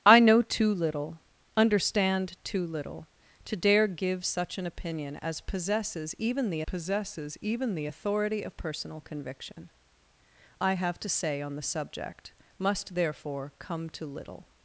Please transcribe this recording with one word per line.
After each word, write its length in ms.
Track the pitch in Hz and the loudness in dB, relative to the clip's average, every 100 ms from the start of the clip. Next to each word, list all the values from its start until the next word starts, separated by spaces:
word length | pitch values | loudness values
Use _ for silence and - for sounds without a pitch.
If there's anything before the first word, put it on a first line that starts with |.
I 140 | 202 233 | 12 10
know 220 | 226 226 | 10 8
too 320 | 233 - 214 | 4 0 2
little, 460 | 196 165 151 151 165 _ _ _ | 2 0 -2 -6 -10 _ _ _
understand 800 | - 220 202 - 214 190 190 185 - | 2 4 4 2 2 2 2 -2 -8
too 220 | - 190 | -6 -4
little, 420 | 175 156 143 156 156 _ - _ | -2 -4 -6 -10 -14 _ -20 _
to 100 | - | -8
dare 320 | 190 202 208 214 | 0 4 4 4
give 380 | 175 185 185 | 0 -2 -2
such 320 | 180 - 180 - | -2 -4 -4 -4
an 80 | |
opinion 520 | 180 - 170 160 143 147 | -6 -6 -6 -4 -6 -6
as 200 | 160 160 | -6 -6
possesses 760 | - 190 175 214 208 165 156 - | -6 -4 0 -2 -2 -6 -8 -4
even 320 | 220 254 233 | -2 0 -2
the 120 | 160 | -2
possesses 760 | 156 180 165 202 196 - 147 - | -2 -4 -2 -2 -2 -8 -10 -6
even 340 | 208 226 254 | -4 -2 -2
the 120 | 175 147 | -2 -4
authority 580 | - 202 208 208 214 | -4 -2 0 0 -2
of 120 | 185 - | -6 -6
personal 440 | 160 151 160 156 | -6 -6 -8 -10
conviction. 680 | - 151 135 135 - - 165 _ _ _ _ _ _ _ - _ | -8 -8 -8 -10 -14 -14 -18 _ _ _ _ _ _ _ -20 _
I 160 | 190 | -2
have 240 | 185 180 175 | 0 -2 -4
to 80 | 208 | -6
say 320 | - 160 143 | -2 -2 -2
on 140 | 143 | -4
the 80 | 143 | -6
subject 680 | 147 160 147 - - - - _ - _ | -4 -4 -6 -6 -8 -10 -20 _ -20 _
must 380 | 190 202 - 175 | -2 -2 -4 0
therefore 560 | 165 147 151 139 139 _ | 0 -2 -6 -6 -8 _
come 280 | - 165 165 | -8 -6 -6
to 140 | - | -8
little. 440 | 151 139 - - - _ | -10 -10 -12 -14 -18 _